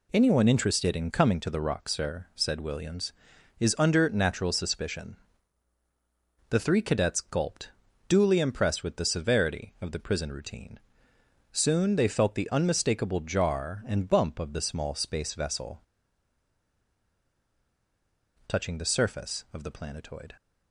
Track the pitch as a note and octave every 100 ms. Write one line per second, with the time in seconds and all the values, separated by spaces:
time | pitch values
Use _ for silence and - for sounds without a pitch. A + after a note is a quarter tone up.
0 | _ G#3+ B3+ D3 A2 C3+ G2+ - F2+ E2
1 | E2 - D3 F2 - D#2 D2+ C#2+ - -
2 | D2 F2 F#2+ - - D#2 D#2 D2 D#2+ E2+
3 | - _ _ - _ _ A#2 - D#3 D#3+
4 | D#3+ G#2 F#2+ - F2+ - E2+ - D#2 -
5 | - F#2 _ _ _ _ _ _ _ _
6 | _ _ _ _ _ A2+ - G3+ G#3+ A2+
7 | F2 - - F2+ D2 - - _ _ _
8 | _ F#3 G3+ F#3 C#3+ - F#2 - F2 -
9 | - F2+ E2 A#2+ E2 - - _ F2 D#2+
10 | - F#2 D#2 C#2 - A#1+ - - _ _
11 | _ _ _ _ _ - - E3 G3 G3
12 | A2+ - G#2+ - G2 C#3 F3 D#3+ - G#2+
13 | G2 F2+ D#2+ F#2+ F2 C2+ D2 F#2+ A2+ G#2
14 | F#2 F#3+ E2+ - D#2 D#2 - - D2 D2
15 | - D#2+ D2 - D2+ - A#1+ - _ _
16 | _ _ _ _ _ _ _ _ _ _
17 | _ _ _ _ _ _ _ _ _ _
18 | _ _ _ _ - F#2+ - E2+ D#2+ -
19 | A2+ - - - - F2 D2+ - D2 D2
20 | - E2 - - _ _ _